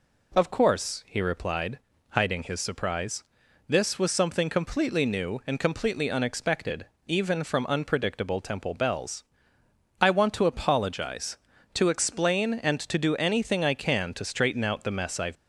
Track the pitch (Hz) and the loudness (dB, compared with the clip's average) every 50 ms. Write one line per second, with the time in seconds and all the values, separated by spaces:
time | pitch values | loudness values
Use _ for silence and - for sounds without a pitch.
0 | _ _ _ _ _ _ - 185 175 - - - 247 185 101 90 - - - - | _ _ _ _ _ _ 2 2 2 2 2 4 6 6 4 2 -2 -6 -8 -10
1 | - - - 101 95 90 85 - - 95 82 82 82 95 127 - _ _ _ _ | -12 -4 -2 0 0 0 0 -2 -2 -4 -2 -2 -4 -6 -8 -12 _ _ _ _
2 | _ _ - - 107 92 92 85 82 - 92 85 - - 90 - - 92 85 85 | _ _ 2 2 2 2 0 -4 -4 -6 -6 -6 -4 -6 -6 -4 -2 -2 -2 -2
3 | 90 107 - - _ _ _ _ _ _ _ _ _ - 139 185 208 - - - | -4 -4 -6 -10 _ _ _ _ _ _ _ _ _ 2 2 2 2 2 0 0
4 | 190 170 - - 180 170 - - 170 160 - 180 170 - - 277 320 262 - 165 | 0 0 2 2 0 2 2 -2 -2 0 0 -2 -2 0 -2 0 0 0 2 0
5 | 143 120 101 95 90 85 104 131 _ - 135 131 - 160 165 - - 226 - - | 2 2 0 0 -2 -2 -4 -6 _ -6 -4 0 0 0 0 0 -2 -2 -2 -2
6 | 156 117 92 127 127 120 - - _ 170 160 - - - 76 85 98 _ _ _ | -2 -2 0 0 -2 -2 -4 -4 _ -2 -2 -2 -2 -6 -6 -6 -10 _ _ _
7 | _ - 160 185 196 180 180 165 151 - - 135 123 - 139 147 151 - - 135 | _ -2 0 0 0 0 -2 -2 -2 -2 -2 -2 0 0 -2 -2 0 0 -2 0
8 | 123 101 - - 101 95 92 95 - - 107 92 - 90 87 92 127 127 98 73 | 0 -2 -2 -4 -4 -2 -2 -4 -2 -4 -8 -4 -4 -6 -2 0 0 0 0 -2
9 | 64 - - - _ _ _ _ _ _ _ _ _ _ _ _ _ _ _ _ | -6 -8 -10 -12 _ _ _ _ _ _ _ _ _ _ _ _ _ _ _ _
10 | 185 190 185 190 208 214 - - 202 170 - - - - 147 123 104 95 87 - | 4 4 6 4 2 2 2 2 0 2 2 0 2 2 2 4 2 -2 -4 -6
11 | 80 64 65 - - - - _ _ _ _ _ _ _ _ - 190 175 160 - | -6 -6 -6 -8 -8 -10 -10 _ _ _ _ _ _ _ _ 2 2 2 2 2
12 | - - - - 170 175 180 196 214 226 226 226 - 151 151 139 - _ - 165 | -2 -2 0 0 2 2 2 2 0 -2 -2 0 0 0 0 0 -2 _ 0 2
13 | 151 156 151 - 156 175 208 233 214 - 202 180 165 147 139 - - - 139 104 | 2 2 2 2 2 2 2 2 2 0 0 2 2 0 0 0 0 0 0 2
14 | 90 87 85 - 95 - - - 127 127 - 120 110 107 104 95 - 104 98 98 | 0 -2 -6 -6 -8 -8 0 0 0 2 2 0 0 0 -2 -2 -4 -4 -2 -2
15 | 92 90 - - 87 87 85 _ _ | -4 -4 -4 -4 -4 -6 -6 _ _